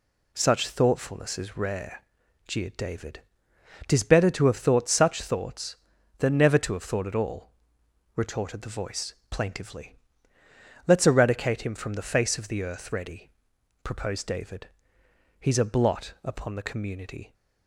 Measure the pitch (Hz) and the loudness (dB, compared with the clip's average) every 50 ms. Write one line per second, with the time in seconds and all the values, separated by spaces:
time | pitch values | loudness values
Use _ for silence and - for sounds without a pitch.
0 | _ _ _ _ _ _ _ - - 131 120 - - - - - 127 123 - - | _ _ _ _ _ _ _ 0 2 2 2 2 0 -8 0 2 4 4 4 2
1 | - - 104 - - - - - 92 101 - - 101 95 98 92 - - - - | -4 -12 -12 -12 -10 -10 -8 -8 -8 -8 -6 -6 -4 -4 -4 -6 -8 -12 -14 -18
2 | _ _ _ _ _ _ _ _ _ - - - 90 92 - - 104 90 87 - | _ _ _ _ _ _ _ _ _ -8 -6 -6 -6 -6 -8 -8 -8 -8 -8 -10
3 | - 76 73 - _ _ _ _ _ _ _ _ _ - - - - - 151 127 | -12 -14 -14 -16 _ _ _ _ _ _ _ _ _ -20 -20 -18 0 2 2 2
4 | - - 160 170 180 185 - - 143 135 113 - - 147 127 120 - - - - | 6 6 6 8 8 4 2 4 4 4 4 4 2 4 4 4 2 0 2 4
5 | 156 156 - - - - 120 92 98 113 - - - - - _ _ _ _ _ | 4 2 2 -6 -4 -4 -4 -4 -4 -10 -10 -12 -12 -14 -14 _ _ _ _ _
6 | _ _ _ _ - 135 139 143 151 151 143 143 - - 104 87 - - - 101 | _ _ _ _ 0 2 4 6 6 6 6 4 2 0 -6 -6 -4 -4 -4 -2
7 | 95 98 92 110 110 69 64 - - _ _ _ _ _ _ _ _ _ _ _ | -2 -2 -2 -2 -2 -2 -6 -10 -14 _ _ _ _ _ _ _ _ _ _ _
8 | _ _ _ - 113 - - 113 101 92 - 104 - 110 104 107 95 - - - | _ _ _ -4 -4 -2 -2 -6 -6 -6 -8 -12 -12 -10 -8 -8 -8 -6 -8 -10
9 | - - - _ _ _ - - 113 95 - - 120 - - 82 - - - _ | -10 -10 -14 _ _ _ -6 -4 -4 -4 -6 -10 -14 -12 -14 -16 -16 -16 -20 _
10 | _ _ _ _ _ _ _ _ _ _ _ - - - - - - - 180 175 | _ _ _ _ _ _ _ _ _ _ _ -20 -20 -20 -20 -8 4 4 6 8
11 | - 170 131 131 123 117 120 - - 127 113 - - 123 107 - - 113 104 101 | 8 6 8 8 6 6 4 0 0 -2 -2 -2 -4 -8 -8 -6 -8 -6 -6 -6
12 | - - - 127 117 - - - 107 - 117 101 92 87 87 - - - - 95 | -6 0 0 0 0 0 -4 -6 -6 -6 -6 -6 -4 -6 -8 -10 -8 -6 -6 -6
13 | 90 87 85 90 - _ _ _ _ _ _ _ _ _ _ _ _ - - - | -6 -8 -14 -16 -18 _ _ _ _ _ _ _ _ _ _ _ _ -10 -8 -6
14 | - 107 101 98 - - 90 92 95 - 95 90 - - _ _ _ _ _ _ | -4 -4 -4 -6 -6 -6 -6 -6 -6 -10 -14 -16 -16 -20 _ _ _ _ _ _
15 | _ _ _ _ _ _ _ _ - 139 123 127 117 104 - 123 120 110 - - | _ _ _ _ _ _ _ _ -2 0 2 2 0 2 2 2 4 4 2 0
16 | - - - _ - - - - - 107 101 101 - - - 113 104 101 92 92 | -8 -16 -18 _ -12 -10 -10 -8 -10 -8 -8 -8 -8 -8 -6 -6 -6 -6 -8 -10
17 | 92 - - - - - _ _ _ _ _ _ _ | -12 -14 -14 -16 -16 -18 _ _ _ _ _ _ _